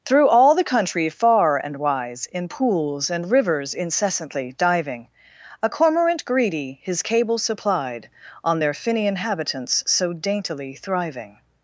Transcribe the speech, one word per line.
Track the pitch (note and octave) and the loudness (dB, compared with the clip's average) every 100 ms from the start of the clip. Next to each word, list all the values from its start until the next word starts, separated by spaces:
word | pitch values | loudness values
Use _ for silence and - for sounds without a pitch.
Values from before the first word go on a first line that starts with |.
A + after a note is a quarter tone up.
Through | - C4+ D4 | 4 4 6
all | A#3 C4+ | 8 6
the | D#4 | 6
country | F4+ B3 F#3+ F3+ D#3+ | 2 0 0 -2 -4
far | - A#3 A3+ E3 C#3+ | 2 4 6 4 2
and | D3 D3+ | -2 -2
wise, | D3 C3+ B2 A#2+ - | -2 0 -4 -10 -8
In | F3+ F3+ | -6 -8
pools | - C4 F3+ D3+ C#3+ C#3 | -2 0 2 0 -4 -4
and | E3+ F3 | -4 2
rivers | C4 G3+ D3+ C#3 | 2 2 -2 -4
incessantly | - E3+ - G3+ G3+ D#3 C#3+ B2+ - | -6 -4 -2 -2 -2 -6 -6 -6 0
diving, | F3 F3 D3 A#2+ A#2 _ _ - - - | 0 0 -2 -10 -14 _ _ -20 -20 -4
A | - | -4
Cormorant | - D#4+ D#4+ E4+ E4+ | 2 2 4 2 0
greedy | - B3+ A3 D#3+ C3+ C3+ | -2 0 0 -2 -6 -10
his | - F3 | -6 -6
cable | - A#3 A3+ A#3 | 0 0 2 -2
supplied, | - G#3+ G#3 F3+ C3 A#2+ - _ - - | -2 -2 -2 -2 -2 -8 -14 _ -20 -4
On | E3 E3 | -2 0
their | D3+ | 0
finny | D3 A#3 A3+ G#3 | -2 -2 0 0
inhabitants | F#3 F3+ E3 D3+ C3+ B2 - - | -2 -4 -4 -4 -6 -4 -2 0
so | - F3+ | 0 0
daintily | E3+ G3 G#3 F#3+ C#3+ C#3 | -2 -4 -4 -4 -8 -8
thriving. | C3+ - F#3 E3+ C3 G#2 G#2 _ _ | -10 -4 -2 -2 -8 -12 -18 _ _